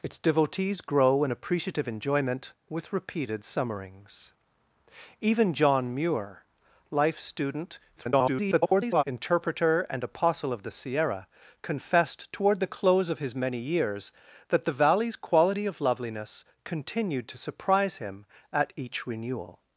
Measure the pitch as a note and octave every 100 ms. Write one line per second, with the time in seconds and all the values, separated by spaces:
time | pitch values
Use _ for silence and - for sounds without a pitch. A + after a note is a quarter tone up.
0 | C#3 - E3 D3+ D3+ - F#3+ G3 - C#3+
1 | C3 C#3 C#3+ A#2+ - F3+ F#3+ D#3 C3 A2
2 | C#3 C#3+ C3 B2+ - _ _ D#3+ - F#3+
3 | - F3 A#2+ G#2+ - - B2 G2+ F#2+ F#2+
4 | G#2 - - _ _ _ _ _ _ -
5 | - _ G#3+ A3+ G#3 C3 D3 C3+ B2 B2
6 | E3+ C3 G2+ F#2 _ _ _ _ _ D3
7 | D#3 D#3 - - C#3 C#3 F3 - _ _
8 | A#2+ C3+ B2+ C3 G3+ E3+ - F#3+ A#3+ E3+
9 | C#3+ B2+ - F3 E3+ - E3 D#3+ - C3
10 | A#2+ - E3+ D#3+ C#3 A2+ G#2+ - C#3 C3+
11 | D#3 G2 G2 _ - _ - C#3+ - F3
12 | D#3+ - - - G3+ G3 F#3 - F#3+ F#3
13 | E3+ C#3 C#3 B2 B2+ B2 B2 E3+ A#2 G2+
14 | - _ - - _ E3 E3 C3 D3 F#3+
15 | A#3 - - D#3+ F3+ G3+ G#3 E3 C#3 A#2+
16 | A#2+ A2 G#2+ - - _ - D#3+ - A#3
17 | G#3 C3+ A#2 A#2 - - - F#3+ G3 -
18 | G#2 G2 G#2 - _ D3+ D3 - B2 -
19 | - A2+ A#2 B2 G2 - _